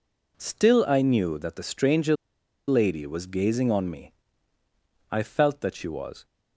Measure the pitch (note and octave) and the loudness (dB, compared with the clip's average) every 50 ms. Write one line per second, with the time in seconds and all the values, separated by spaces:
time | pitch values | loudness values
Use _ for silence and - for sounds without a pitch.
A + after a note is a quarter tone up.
0 | _ _ _ _ _ _ _ _ - - - _ - A3 B3 A#3+ - - C#3 C3+ | _ _ _ _ _ _ _ _ -14 -14 -2 _ 4 6 6 6 4 4 2 2
1 | C3+ C3+ B2+ A2 F#2 E2+ D#2 D2+ D#2+ E2+ - - F2 - - - C3+ C3+ D3+ D#3+ | 4 4 2 2 2 0 -4 -4 -6 -10 -10 -10 -12 -12 -4 0 2 2 2 2
2 | D3+ D3+ D#3 - _ _ _ _ _ _ _ _ _ - C3+ B2 G#2+ F#2+ E2 D#2 | 2 0 -2 -2 _ _ _ _ _ _ _ _ _ 0 2 2 2 2 0 -4
3 | D2 C#2+ D#2 F2 F2+ F#2 F#2+ F#2+ G2 G#2+ A2+ B2 B2+ A#2+ G#2+ G2 F#2 F2+ D#2+ C#2+ | -8 -8 -8 -8 -10 -6 -4 -2 0 0 0 0 0 0 0 0 0 -4 -8 -10
4 | - - _ _ _ _ _ _ _ _ _ _ _ _ _ _ _ _ _ _ | -16 -20 _ _ _ _ _ _ _ _ _ _ _ _ _ _ _ _ _ _
5 | _ _ - A2 G#2+ - - - D3+ C#3+ C#3 _ - F#2+ - - - E2+ D#2 C2+ | _ _ -6 -6 -6 -4 0 0 0 0 0 _ -6 -6 -6 -6 -10 -8 -8 -8
6 | C2+ - - - - _ _ _ _ _ _ | -10 -10 -14 -18 -20 _ _ _ _ _ _